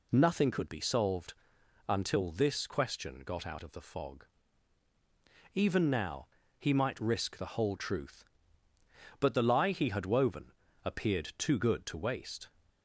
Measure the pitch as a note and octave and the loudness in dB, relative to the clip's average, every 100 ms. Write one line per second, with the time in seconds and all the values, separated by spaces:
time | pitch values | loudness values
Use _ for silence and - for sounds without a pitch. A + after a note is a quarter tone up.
0 | _ A#2+ E3 - C#3 - F2 D#2 - B2 | _ 4 4 4 0 0 -6 -6 -2 2
1 | G2+ F#2 - - _ _ _ _ - G2 | 2 -2 -6 -20 _ _ _ _ -2 -2
2 | G2 G#2 F2+ E2+ C#3+ - - - C3 - | 2 0 0 0 0 0 -4 -2 -2 -4
3 | - C2+ C2+ F2 F2 D#2 D#2+ F2 - F2 | -10 -10 -6 -6 -6 -10 -10 -12 -10 -8
4 | C#2+ C#2 - _ _ _ _ _ _ _ | -8 -12 -20 _ _ _ _ _ _ _
5 | _ _ _ - - - G3+ F3+ D#3+ B2+ | _ _ _ -20 -8 0 2 4 2 2
6 | F#2 C#2 - _ _ _ D3 C#3 C3 - | -2 -6 -14 _ _ _ 2 4 2 0
7 | A2+ A2+ - - F2+ - G#2+ F#2+ - F2+ | 0 0 -2 -6 -6 0 0 -2 -4 -4
8 | C#2 - - _ _ _ _ _ _ - | -6 -16 -20 _ _ _ _ _ _ -20
9 | - - C#3 B2 A#2 B2 F#3+ - C3+ G2+ | -20 0 2 4 4 4 2 0 0 0
10 | F2+ A#2+ C3 - - _ _ _ F#2+ - | 2 2 2 0 -16 _ _ _ -8 -2
11 | A2 F#2 D#2 - - B2 A#2 G#2 - D#2+ | 0 0 -2 -4 0 2 4 0 -4 -6
12 | G#2+ A2 - - - _ _ _ | -4 -4 -8 -14 -14 _ _ _